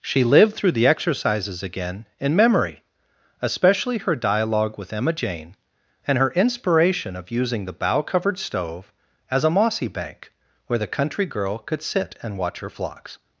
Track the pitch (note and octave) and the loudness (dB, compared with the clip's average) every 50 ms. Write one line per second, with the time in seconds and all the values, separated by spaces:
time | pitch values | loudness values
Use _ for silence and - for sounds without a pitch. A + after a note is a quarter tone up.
0 | - - - C3+ B2 A#2 C#3 D#3+ G#3 G#3+ - - - F#3+ C#3 A#2 A#2 C3+ D#3+ - | -8 0 0 2 4 6 8 8 8 6 4 0 0 0 2 4 4 4 4 2
1 | - F3 C#3+ - - A#2+ G#2+ G#2+ F#2 G2+ F#2 F2 - F#2 - F#2+ F2+ F2+ F2+ G2+ | 0 -4 -4 0 0 0 0 0 -2 -6 -8 -8 -8 -8 -6 -4 -6 -6 -6 -8
2 | A2+ _ _ _ D3 C#3 D#3 F#3 A3 A#3+ A3+ D#3 G2 E2+ - - _ _ _ _ | -12 _ _ _ -2 2 4 4 4 6 4 2 2 0 -4 -12 _ _ _ _
3 | _ _ _ _ _ _ _ _ - A#2+ - - - F3+ G3 - - B3 B3 G#3+ | _ _ _ _ _ _ _ _ -4 -4 0 4 4 4 4 4 -2 -4 -4 -2
4 | - - D#3+ A#2+ - G#2 G#2 G#2+ A2 A2+ A2 G#2+ G#2+ G#2+ - - F#2+ - A2+ G#2+ | -2 -2 -2 0 0 0 2 2 0 2 2 0 0 0 -2 -8 -10 -8 -6 -2
5 | A#2+ D#3+ E3 - B2 G#2 F2 D#2+ D#2+ E2+ F#2+ _ _ _ _ _ _ _ _ _ | -2 -2 -2 -2 -4 -4 -6 -6 -10 -14 -20 _ _ _ _ _ _ _ _ _
6 | _ - C#3 B2 C3 C3 - F3 G#3+ B3 - - - F#3+ E3 D#3+ E3 F#3 F3+ - | _ 0 2 2 2 2 2 2 2 2 0 -2 0 2 4 4 4 2 2 -2
7 | - G2+ F2+ F#2 F2+ - A#2 A#2+ B2+ A#2 A#2+ G#2+ G2 F2+ F2 _ F#2 F#2 G#2+ C#3+ | -6 -6 -8 -8 -8 -4 -2 -2 0 0 -2 -4 -4 -6 -6 _ -2 0 0 0
8 | D3 - - F3+ F3 G3 F#3+ - - - - G2 F2 E2 E2 F2+ G2 _ _ _ | 0 0 -2 0 0 0 -4 -4 -8 -4 -4 -4 -4 -4 -6 -10 -12 _ _ _
9 | _ _ _ _ _ _ C3 C3+ C#3 D#3 E3 F#3 A3 A#3 - - C3 G#2 - F#2+ | _ _ _ _ _ _ 0 2 2 4 4 4 2 2 0 -2 -4 -4 -4 -6
10 | E2+ - - _ - - _ _ _ _ _ _ _ _ A#2+ A2 G#2+ - - - | -8 -8 -10 _ -20 -20 _ _ _ _ _ _ _ _ -2 -2 0 -2 -2 -2
11 | C#3 D#3 - - G3 D#3 - G#2+ G2 G2 G#2 A2+ - - D#3 D3 - - - F#3+ | -2 -2 -2 -4 -4 -4 -4 -4 -4 -4 -4 -6 -6 -6 -6 -6 -6 -4 -2 -4
12 | - - - - - A2 G2+ F#2+ F2+ F2 - - G#2 F#2+ - - F#2+ D#2+ - - | -4 -4 -10 -10 -8 -8 -4 -4 -4 -4 -4 -8 -12 -12 -8 -6 -6 -6 -6 -12
13 | _ - - _ _ _ _ _ | _ -20 -20 _ _ _ _ _